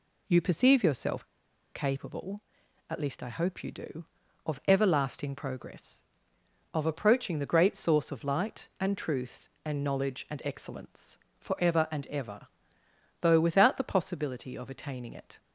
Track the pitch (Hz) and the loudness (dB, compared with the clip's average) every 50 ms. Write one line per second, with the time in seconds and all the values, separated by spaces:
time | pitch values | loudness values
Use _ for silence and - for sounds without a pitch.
0 | _ _ _ _ _ _ 180 175 - - 170 - - 254 277 247 - 160 131 - | _ _ _ _ _ _ 2 4 4 2 0 4 6 6 6 6 4 2 0 0
1 | - - - - - _ _ _ _ _ _ _ _ _ _ - - 139 135 135 | -2 -4 -4 -4 -8 _ _ _ _ _ _ _ _ _ _ -2 0 0 0 -2
2 | - - - - - 190 202 208 _ _ _ _ _ _ _ _ _ - 151 - | -6 -8 -8 -8 -6 -6 -10 -10 _ _ _ _ _ _ _ _ _ -10 -6 -4
3 | 151 139 - - - 120 110 - 170 185 185 - - 135 131 - - - - 160 | -4 -6 -6 -6 -10 -10 -4 -2 -2 -2 -2 -6 -10 -10 -8 -8 -12 -10 -10 -10
4 | 165 _ _ _ _ _ _ _ _ - 143 - _ - 196 190 214 196 160 143 | -12 _ _ _ _ _ _ _ _ -6 -6 -2 _ 4 4 4 4 4 4 2
5 | 139 127 - - - 139 139 - - 135 131 123 - - - - - - - - | 2 -2 -4 -6 -6 -8 -6 -6 -6 -6 -6 -6 -10 -14 -14 -16 -18 -18 -20 -20
6 | _ _ _ _ _ _ _ _ _ _ _ _ _ _ - 156 143 160 151 - | _ _ _ _ _ _ _ _ _ _ _ _ _ _ -2 0 0 0 -2 4
7 | - 208 240 254 - - 170 147 143 123 - 165 175 208 - - - 170 156 151 | 6 6 6 6 2 -4 -2 -4 -2 2 4 4 4 4 2 0 2 4 4 4
8 | - - 143 117 - 143 139 156 190 226 _ - - _ _ _ 190 196 202 - | 2 -2 -8 -6 -2 -2 0 0 -2 -4 _ -12 -18 _ _ _ -2 -2 -2 -2
9 | - - 147 131 123 120 - - - _ _ _ _ 151 147 143 143 143 139 135 | -2 -2 -2 -2 -2 -6 -12 -20 -20 _ _ _ _ -4 -2 -2 0 0 0 0
10 | 139 139 127 - - _ 156 139 - 139 - - - - - 135 - - _ - | -2 -2 -4 -6 -10 _ -10 -6 -6 -6 -6 -6 -10 -10 -10 -10 -12 -14 _ -18
11 | - - - _ _ _ _ _ _ - - - 175 175 156 165 156 - 160 147 | -18 -18 -18 _ _ _ _ _ _ -6 -2 2 2 4 4 2 2 2 -2 -6
12 | 135 - 139 147 123 110 101 104 - _ _ _ _ _ _ _ _ _ _ _ | -4 -4 -4 -6 -4 -6 -10 -12 -14 _ _ _ _ _ _ _ _ _ _ _
13 | _ _ _ _ - 165 165 160 165 170 - 196 202 254 - - 254 - - 185 | _ _ _ _ 4 4 6 6 4 4 6 6 6 6 4 0 -6 0 0 0
14 | - - 175 139 151 135 127 120 - 131 127 117 123 110 135 - - 143 135 127 | 0 0 -6 -4 -4 -4 -4 -8 -8 -10 -8 -8 -8 -10 -10 -10 -8 -8 -8 -8
15 | 120 117 120 - _ _ - - _ _ | -8 -10 -12 -14 _ _ -20 -20 _ _